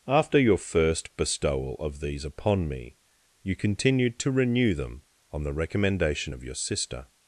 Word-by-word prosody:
After 150 Hz, +2 st, +5 dB
your 125 Hz, -6 st, +6 dB
first 80 Hz, 0 st, 0 dB
bestowal 65 Hz, -2 st, -1 dB
of 70 Hz, -2 st, -6 dB
these 70 Hz, -2 st, -6 dB
upon 100 Hz, -5 st, 0 dB
me, 65 Hz, -3 st, -10 dB, 0.5 s
you 95 Hz, -1 st, -2 dB
continued 120 Hz, +5 st, +2 dB
to 140 Hz, -, 0 dB
renew 125 Hz, -4 st, +3 dB
them 60 Hz, -6 st, -8 dB, 0.3 s
on 75 Hz, +1 st, -6 dB
the 70 Hz, -1 st, -4 dB
recommendation 90 Hz, 0 st, 0 dB
of 65 Hz, -, -12 dB
your 65 Hz, 0 st, -10 dB
sister. 65 Hz, +2 st, -3 dB
80 Hz, 155 wpm, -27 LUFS, 70-120 Hz, 0.5 s, your